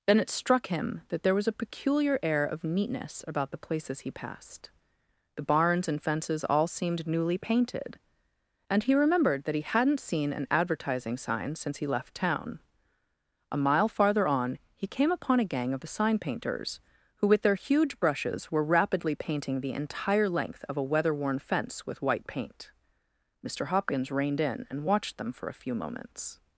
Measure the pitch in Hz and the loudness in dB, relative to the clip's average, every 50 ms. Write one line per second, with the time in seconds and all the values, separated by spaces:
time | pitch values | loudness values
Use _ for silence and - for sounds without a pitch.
0 | _ - 208 220 - - - - - - 254 254 - - 180 151 156 - - 165 | _ 6 6 6 4 2 -4 -6 2 4 2 2 4 -2 -4 -2 -2 -4 -6 -8
1 | - _ 175 165 - 190 190 202 208 226 220 - 233 _ - - - 269 285 294 | -8 _ -6 0 2 2 2 4 0 -2 -2 -4 -8 _ -10 -4 0 0 2 2
2 | 294 285 277 - - 160 156 147 147 - - 160 - 156 165 196 202 - 135 - | 2 2 0 0 0 0 2 2 0 0 -2 -4 -4 -2 0 0 0 -2 -4 -6
3 | - 156 - - - - 156 147 139 - - - - - 160 160 - - 135 - | -6 -10 -12 -12 -12 -6 -4 -4 -4 -4 -6 -14 -6 -4 -4 -4 -4 -6 -10 -8
4 | - 139 - - - 117 95 - - - - - - - _ _ _ _ _ _ | -8 -10 -10 -8 -10 -10 -10 -12 -16 -20 -20 -20 -20 -20 _ _ _ _ _ _
5 | _ _ _ _ _ _ _ - 147 - 151 156 165 175 175 180 175 - 151 156 | _ _ _ _ _ _ _ -8 0 2 4 4 6 4 4 2 0 -2 -2 -2
6 | - 160 151 160 - - 160 156 - - 143 151 160 180 - - 180 175 170 165 | 0 0 -2 0 -2 -2 -4 -4 0 2 2 2 2 2 0 -4 -2 -2 -2 -2
7 | 160 165 160 165 165 170 175 190 - - 226 240 247 - - - - - - - | -2 -2 0 0 0 0 -2 -2 -2 0 2 2 2 0 -2 -8 -8 -8 -12 -16
8 | _ _ _ _ _ _ _ _ _ _ _ _ _ _ 196 214 - 254 269 277 | _ _ _ _ _ _ _ _ _ _ _ _ _ _ 0 2 4 4 4 4
9 | 294 302 349 359 302 180 139 139 - 151 151 151 151 - - 226 254 277 294 277 | 6 4 4 4 4 4 2 2 -2 -2 -2 -2 -2 2 2 2 4 4 2 0
10 | - - 180 156 147 143 135 123 139 - - 160 180 180 170 - - 147 131 127 | -2 -2 -2 0 0 0 -2 -4 -2 0 2 2 2 0 -2 -2 -2 -2 -2 -2
11 | - 113 120 123 - - 113 110 90 123 156 - - 147 143 - 151 143 135 117 | -2 -4 -6 -4 -2 -4 -2 -2 -2 -4 -6 -6 -6 -8 -6 -4 -2 -2 -2 -2
12 | - - _ - 185 180 151 - - - - - _ _ _ _ _ _ _ _ | -4 -8 _ -2 0 0 0 -2 -4 -8 -10 -12 _ _ _ _ _ _ _ _
13 | _ _ _ _ _ _ _ _ _ _ - 143 139 139 143 160 208 220 - - | _ _ _ _ _ _ _ _ _ _ -2 0 2 4 4 4 4 2 2 2
14 | 202 202 208 208 196 147 139 127 123 123 139 - _ _ _ _ - - - - | 2 4 4 2 2 2 2 0 0 -2 -4 -8 _ _ _ _ -8 -6 -2 0
15 | 277 320 359 - - - 254 247 226 175 - 127 123 127 135 131 - - - - | 0 0 0 -2 0 0 2 2 2 0 -2 -2 -2 -2 -4 -4 -6 -10 -4 -2
16 | 214 220 220 202 - 156 117 - - 120 80 55 - - - - _ _ _ _ | 0 0 0 0 -2 -4 -6 -4 -4 -4 -4 -4 -6 -8 -10 -12 _ _ _ _
17 | _ _ _ _ - 202 214 208 - 208 196 185 - - 277 302 320 277 - _ | _ _ _ _ 4 4 4 6 6 4 4 4 2 2 4 4 4 2 0 _
18 | - 156 139 - - - - - - - 160 156 151 151 170 170 196 - - 175 | 2 2 2 2 -2 -2 -4 -4 -6 -2 0 0 2 4 4 4 4 2 0 0
19 | - 160 147 _ - - 151 147 - - 135 131 131 135 120 - 151 147 - - | 0 -2 -2 _ -4 -4 -4 -2 -2 -2 -4 -2 -2 -4 -4 -4 -6 -6 -6 -4
20 | - 202 202 214 214 190 175 165 120 - - - - - 139 147 135 135 151 156 | 0 2 2 2 2 2 0 -2 -2 -4 -8 -12 -10 -6 -4 -4 -2 2 2 2
21 | 156 160 151 143 143 139 131 135 - - 190 170 110 - - - - - - - | 2 2 0 0 0 0 -2 -2 -2 -2 -2 -2 -2 -4 -10 -10 -8 -8 -8 -2
22 | - 135 120 - - - - 139 117 - - _ - - _ _ _ _ _ _ | 0 0 0 0 -2 -8 -6 -6 -6 -8 -10 _ -20 -20 _ _ _ _ _ _
23 | _ _ _ _ _ _ _ _ - - - - - 139 180 196 - - - 135 | _ _ _ _ _ _ _ _ -10 -10 -6 -6 -4 0 0 0 0 0 -2 -2
24 | 131 - 139 139 143 143 143 143 156 135 110 - - _ - 147 147 175 202 208 | -2 0 0 0 0 0 0 0 0 0 -2 -4 -8 _ -8 -6 0 0 0 0
25 | - - - - 113 113 - - - - - - - 127 123 107 80 73 - - | 0 -4 -10 -8 -8 -8 -6 -6 -8 -8 -8 -8 -6 -6 -4 -4 -4 -6 -8 -10
26 | - - _ - - - - _ _ _ _ | -12 -14 _ -14 -14 -14 -14 _ _ _ _